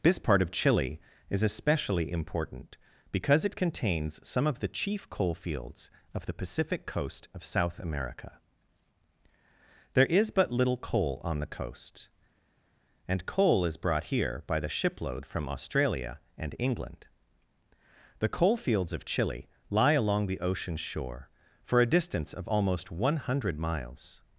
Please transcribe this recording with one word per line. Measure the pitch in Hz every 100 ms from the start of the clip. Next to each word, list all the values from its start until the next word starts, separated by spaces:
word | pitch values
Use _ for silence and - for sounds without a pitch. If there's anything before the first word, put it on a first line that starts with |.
This | 156 185
part | - 98
of | 90
Chile | - 143 104 65 73 - - -
is | 98
especially | 107 - - 151 - 90 78
important | 85 80 82 78 64 57 - _ _ _
because | 95 - 151
it | 196
contains | - 175 - 107 82 78 - -
some | 123 147
of | 131
the | 98
chief | - - 208 -
coal | - 92
fields | 85 87 71 60 - - - _
of | -
the | -
Pacific | - 92 - 156 175 -
coast | - 69 - -
of | 87
South | - 101 87 -
America. | 85 73 64 - - - _ _ _ _ _ _ _ _ _ _ _ _ - - _
There | 127 131
is | 175 214
but | 196 -
little | 123 127 127
coal | - 110 78 65
on | 85 76
the | 71
coast, | - 62 - - - - _ _ _ _ _ _ _ _ _ -
and | 92
coal | - - 196 107
is | 87 80
brought | 90 76
here | - 131 71 62 -
by | 80
the | 78
shipload | - 180 - 73 65
from | - - 71
Australia | 69 - 135 143 73 60 60 _ -
and | 76 -
England. | 131 113 64 - - _ _ _ _ _ _ _ _ - - _
The | 113
coal | - 180 233
fields | - 107 85
of | 80 -
Chile | - 98 62 - _ _
lie | 104 131
along | 151 107 104 101
the | 95
ocean | 92 92 - 80
shore | - - 65 62 - _ _ _
for | - 123
a | 120
distance | 170 - 87 73
of | - 90
almost | 107 98 90 -
one | 85 120 160
hundred | - 135 104 76
miles. | 80 80 60 62 - - _